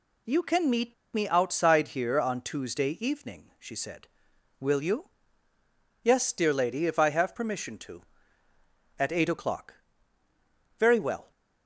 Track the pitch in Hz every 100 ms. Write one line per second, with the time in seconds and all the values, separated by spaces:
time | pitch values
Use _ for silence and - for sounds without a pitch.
0 | _ _ - 302 339 339 311 233 233 _
1 | _ 220 208 175 185 - 170 156 139 135
2 | 120 143 127 123 - 147 127 - 139 170
3 | 240 294 - 90 87 _ - 107 104 90
4 | - _ _ _ _ _ 135 143 156 240
5 | - _ _ _ _ _ _ _ _ _
6 | 226 254 - - 160 135 123 131 170 160
7 | 151 147 180 - 226 202 - 110 - 87
8 | _ _ _ _ _ _ _ _ _ -
9 | 139 170 160 160 123 90 - - _ _
10 | _ _ _ _ _ _ _ _ 226 240
11 | 139 92 - _ _ _